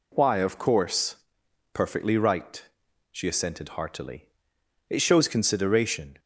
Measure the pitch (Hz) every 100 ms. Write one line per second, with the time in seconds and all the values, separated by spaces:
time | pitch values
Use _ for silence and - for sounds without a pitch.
0 | _ - 139 104 95 - - 110 85 -
1 | - - _ _ _ _ _ - 90 -
2 | 107 110 107 90 - - - _ _ _
3 | _ - 90 - 87 80 76 - 80 -
4 | 65 62 _ _ _ _ _ _ _ 120
5 | - 170 - 117 104 101 98 110 113 -
6 | 71 67